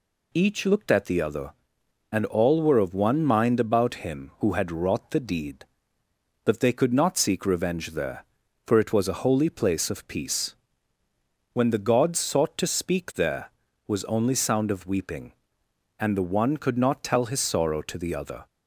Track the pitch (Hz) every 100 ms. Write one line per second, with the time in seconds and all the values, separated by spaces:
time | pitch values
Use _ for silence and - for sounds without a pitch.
0 | _ _ _ 165 202 - 196 202 - 104
1 | - 90 76 73 69 _ _ _ _ _
2 | _ 110 107 104 120 160 156 123 92 95
3 | 104 147 151 110 117 120 113 117 120 -
4 | 92 71 69 _ 110 87 90 82 90 104
5 | _ 156 117 87 73 69 - _ _ _
6 | _ _ _ _ - 107 127 120 127 127
7 | 175 - - 95 98 90 87 85 80 78
8 | 69 62 - _ _ _ - 113 104 107
9 | 95 90 127 131 160 - 104 80 - 98
10 | - 92 - - - _ _ _ _ _
11 | _ _ _ _ _ 123 120 110 101 117
12 | 165 165 - 139 160 - 180 - - 180
13 | - - 80 67 - _ _ _ - 101
14 | - 110 117 131 - 110 107 95 92 98
15 | - 76 62 _ _ _ _ _ _ _
16 | 107 98 87 101 120 151 139 123 127 147
17 | - 123 120 135 - 90 80 78 - 87
18 | 85 76 71 62 - _